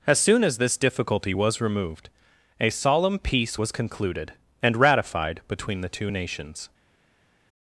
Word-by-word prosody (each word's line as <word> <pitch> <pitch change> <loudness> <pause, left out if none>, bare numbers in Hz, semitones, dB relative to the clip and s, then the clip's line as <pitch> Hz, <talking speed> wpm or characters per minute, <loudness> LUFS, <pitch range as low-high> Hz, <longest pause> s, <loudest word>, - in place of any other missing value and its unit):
As 145 - +6
soon 220 +3 +6
as 160 - +2
this 125 0 +2
difficulty 105 -7 0
was 105 +3 0
removed, 100 -8 -4 0.5
a 110 - +3
solemn 165 - +2
peace 120 - -1
was 110 0 -2
concluded 105 -6 -6 0.3
and 115 -1 +3
ratified 85 - +3
between 95 -4 -6
the 90 - -7
two 100 -1 -6
nations. 85 -5 -7
110 Hz, 140 wpm, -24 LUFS, 95-135 Hz, 0.5 s, As